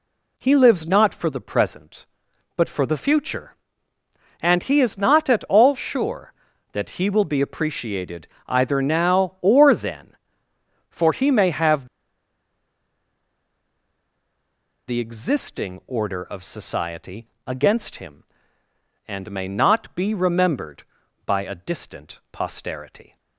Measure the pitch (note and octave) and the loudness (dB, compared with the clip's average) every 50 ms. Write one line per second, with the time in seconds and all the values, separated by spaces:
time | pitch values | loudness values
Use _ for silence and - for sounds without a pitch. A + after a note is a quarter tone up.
0 | _ _ _ _ _ _ _ _ - C4 C#4+ C#4 C4 A#3+ G#3 E3 D#3 E3 F#3 G3+ | _ _ _ _ _ _ _ _ 2 2 4 8 8 6 6 4 0 0 2 4
1 | A3 G#3 - - - D#3+ B2+ B2 - - - B2 G#2+ F#2+ - D#2 D2+ D#2 - - | 4 2 0 -2 -4 -4 -4 -4 -10 -2 2 2 2 2 0 -14 -20 _ -20 -20
2 | - _ _ _ _ _ _ _ _ _ _ - E3+ - - - C3+ B2 D#3 C#3 | -20 _ _ _ _ _ _ _ _ _ _ -2 -2 -2 0 -2 -2 -2 -2 -2
3 | - C4+ D4+ D4+ - - - F2+ D2 - _ _ _ _ _ _ _ _ _ _ | 0 0 0 0 0 -4 -10 -10 -10 -12 _ _ _ _ _ _ _ _ _ _
4 | _ _ _ _ _ _ _ _ - F3 F3 F3 - - C#4 D4 C4+ G#3+ - G3 | _ _ _ _ _ _ _ _ 2 2 2 2 2 0 2 2 2 2 0 -2
5 | G3 A3 C#4+ D#4+ - - B3 - - - D#3+ G#3 A#3+ C#4 C#4 - - - - C4+ | 2 2 2 2 2 2 0 0 0 2 4 6 6 6 2 -2 -8 -8 -6 -4
6 | G3+ A#2+ D#2+ C#2+ C#2+ - _ _ _ _ _ _ _ _ _ G2+ G2+ - - - | -4 -4 -6 -8 -12 -20 _ _ _ _ _ _ _ _ _ -6 -6 -6 -4 -4
7 | F#3 G3+ F#3 G#3+ G3+ D#3 D#3 C3+ C#3 - - - D#3+ D#3 - - - A2+ G2+ F#2 | -2 0 0 0 0 0 0 -2 -2 -4 -4 -6 -4 -4 -4 -6 -6 -6 -4 -4
8 | F2+ D#2+ E2+ E2 E2 _ _ _ _ - B2 B2+ C3 A#2+ C#3+ C3+ C3+ C#3+ D#3 E3 | -4 -6 -10 -12 -12 _ _ _ _ -2 0 0 2 2 0 0 0 0 0 0
9 | E3+ F3+ F3+ F#3+ F#3+ F3+ _ _ - F#3+ A#3+ C#4 D4 D4 A3+ B2+ G#2 F#2+ D#2 C#2+ | 2 2 2 2 0 -2 _ _ 2 4 6 8 8 6 6 2 -2 -8 -8 -8
10 | C#2+ - _ _ _ _ _ _ _ _ _ _ _ _ _ _ _ _ _ - | -18 -20 _ _ _ _ _ _ _ _ _ _ _ _ _ _ _ _ _ 0
11 | E3+ D#3+ D3+ - C4 D4 C4+ A3+ F#3+ F3+ D3 - E3 D#3 D3+ C#3+ B2+ B2 _ _ | 0 0 2 2 0 2 4 4 2 2 0 0 2 2 2 0 -4 -18 _ _
12 | _ _ _ _ _ _ _ _ _ _ _ _ _ _ _ _ _ _ _ _ | _ _ _ _ _ _ _ _ _ _ _ _ _ _ _ _ _ _ _ _
13 | _ _ _ _ _ _ _ _ _ _ _ _ _ _ _ _ _ _ _ _ | _ _ _ _ _ _ _ _ _ _ _ _ _ _ _ _ _ _ _ _
14 | _ _ _ _ _ _ _ _ _ _ _ _ _ _ _ _ _ - B2 A#2+ | _ _ _ _ _ _ _ _ _ _ _ _ _ _ _ _ _ -4 -4 -4
15 | A#2 A2+ A2+ A2 A2+ F3+ C#4+ C#4+ - - _ - A2 F#2 F2+ F2+ _ - C3 A#2 | -4 -6 -10 -10 -2 -2 -2 -2 -2 -8 _ -6 -6 -6 -8 -12 _ -6 -4 -2
16 | G#2+ G2 F#2+ F2+ F#2 - G2+ F#2+ - - - G#2+ - - - G2+ E2+ E2+ E2+ E2 | -2 -2 -4 -6 -6 -8 -12 -12 -12 -14 -14 -12 -10 -6 -4 -4 -4 -4 -8 -10
17 | - F#2+ F#2 A2 A2+ _ _ _ _ B2+ C3 B2+ C#3 G3 A3 A#3 - - - - | -12 -12 -14 -14 -14 _ _ _ _ -8 -2 2 2 2 2 0 -4 -10 -12 -12
18 | F#2+ D2+ C#2+ D2 _ _ _ _ _ _ _ _ _ _ _ _ _ _ _ _ | -14 -14 -16 -20 _ _ _ _ _ _ _ _ _ _ _ _ _ _ _ _
19 | _ - G2+ G2 F#2+ G2+ G2 G2 F#2+ F#2+ G2 G#2 C3 E3 G#3+ - - - _ - | _ -10 -8 -8 -8 -6 -6 -6 -6 -4 0 2 2 2 2 0 -2 -10 _ -4
20 | F#3 G#3 A3 F3+ F3+ F3+ F3 F3+ F#3 F3+ D3 G2+ F2 D2+ C#2+ - - _ _ _ | -4 -4 -2 -2 -2 0 2 2 0 0 0 -4 -6 -12 -14 -20 -20 _ _ _
21 | _ _ _ _ _ - G2+ G2 G2 F#2 G2 F2 _ - E3+ - - _ - D2 | _ _ _ _ _ -2 -2 -2 -2 -6 -10 -10 _ -8 -8 -8 -8 _ -16 -18
22 | D2 - - _ _ _ - - F#2 F2 - - - F2+ D#2+ D2+ D2 C#2+ _ - | -16 -18 -20 _ _ _ -8 -8 -6 -6 -6 -8 -8 -8 -8 -8 -12 -16 _ -20
23 | - - _ _ _ _ _ | -20 -20 _ _ _ _ _